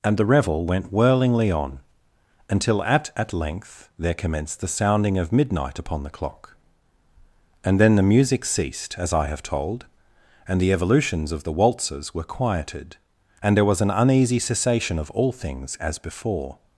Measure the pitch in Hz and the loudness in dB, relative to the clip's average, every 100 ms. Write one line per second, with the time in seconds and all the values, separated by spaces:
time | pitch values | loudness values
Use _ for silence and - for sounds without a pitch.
0 | 104 104 104 143 123 78 85 92 - 98 | 0 0 4 4 2 -2 -2 -2 -2 2
1 | 123 131 127 120 107 80 69 67 _ _ | 4 4 2 2 2 0 -4 -10 _ _
2 | _ _ _ _ - 95 117 104 90 147 | _ _ _ _ -2 -2 2 0 2 0
3 | - - 110 90 78 87 - - - - | 0 -8 -4 -4 -4 -6 -12 -20 -20 -4
4 | 85 85 87 78 76 - 92 - 101 107 | -4 -2 -2 -4 -6 -8 -8 -2 2 2
5 | 104 95 82 120 143 87 67 - - 78 | 2 0 2 0 2 -2 -4 -8 -6 -6
6 | 71 - 73 - - _ _ _ _ _ | -8 -8 -10 -10 -20 _ _ _ _ _
7 | _ _ - _ _ _ - 95 110 104 | _ _ -20 _ _ _ 0 4 6 6
8 | 98 113 135 131 - - 69 - - - | 6 4 4 -2 -2 -4 -4 -8 -12 -8
9 | 90 82 71 73 - 73 76 120 - _ | -2 -2 -2 -6 -6 -6 -4 -8 -12 _
10 | _ _ _ _ - 92 92 95 92 139 | _ _ _ _ -4 0 2 2 4 2
11 | 143 82 76 78 82 80 113 117 - 71 | 2 -4 -4 -6 -4 2 2 2 -8 -8
12 | 73 82 80 - 123 90 78 73 76 - | -8 -8 -8 -4 -2 -2 -6 -12 -14 -20
13 | _ _ _ _ 104 104 101 95 101 98 | _ _ _ _ 2 4 4 2 0 2
14 | 123 131 123 123 - 117 127 117 - 82 | 4 4 4 0 -2 -2 0 0 -2 -4
15 | 76 - 131 - 80 65 67 - 78 82 | -4 -2 -2 -2 -8 -8 -10 -8 -8 -6
16 | 95 - - 90 67 - _ | -12 -8 -6 -6 -6 -14 _